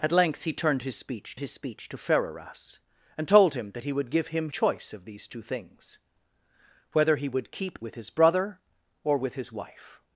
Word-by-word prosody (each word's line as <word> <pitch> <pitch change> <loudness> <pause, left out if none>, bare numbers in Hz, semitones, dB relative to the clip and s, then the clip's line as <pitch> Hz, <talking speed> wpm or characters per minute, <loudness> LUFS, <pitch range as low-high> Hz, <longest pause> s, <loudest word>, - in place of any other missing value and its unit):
At 155 0 +1
length 175 -4 +4
he 160 -2 -2
turned 150 -6 +3
his 130 -2 +1
speech 115 -6 -5
his 140 - -3
speech 130 -7 -8
to - - -8
Pheroras, - - -2 0.4
and 155 - -3
told 195 -4 +9
him 115 -6 -5
that 120 - -8
he 145 - -2
would 140 -3 -2
give 165 +1 +1
him 160 -1 -2
choice 145 - +1
of 100 -4 -12
these 105 0 -6
two 115 - -7
things: 115 -5 -5 0.9
Whether 155 0 +5
he 145 0 -4
would 130 -1 -3
keep 190 -3 -6
with 115 -1 -9
his 115 -3 -5
brother, 185 +4 +4 0.4
or 145 -1 +3
with 130 0 -3
his 125 -3 -3
wife? 105 -2 -12
140 Hz, 200 wpm, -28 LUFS, 120-160 Hz, 0.9 s, told